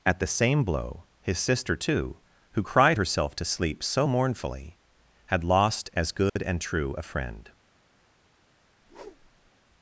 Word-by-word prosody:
At 95 Hz, -, +2 dB
the 95 Hz, -, -1 dB
same 120 Hz, -, +3 dB
blow, 70 Hz, -, -5 dB, 0.2 s
his 95 Hz, -2 st, -3 dB
sister 125 Hz, +6 st, +1 dB
too, 65 Hz, -, -2 dB, 0.4 s
who -, -, -1 dB
cried -, -, +5 dB
herself 75 Hz, 0 st, 0 dB
to -, -, -4 dB
sleep 80 Hz, -3 st, -1 dB
so 135 Hz, +3 st, +2 dB
mournfully, 95 Hz, -, -2 dB, 0.5 s
had 95 Hz, -3 st, 0 dB
lost 95 Hz, +5 st, +3 dB
as 85 Hz, -4 st, 0 dB
good 100 Hz, 0 st, -1 dB
and 95 Hz, -2 st, -3 dB
true 75 Hz, -5 st, -3 dB
a -, -, -6 dB
friend. -, -, -8 dB
90 Hz, 135 wpm, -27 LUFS, 75-110 Hz, 0.5 s, cried